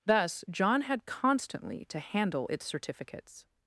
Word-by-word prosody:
Thus 210 -5 +4
John 195 +10 +4
had 270 -4 -2
constantly 265 0 0
to 155 - -7
handle 175 -4 0
its - - -4
certificates. - - -8
210 Hz, 130 wpm, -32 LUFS, 175-255 Hz, -, Thus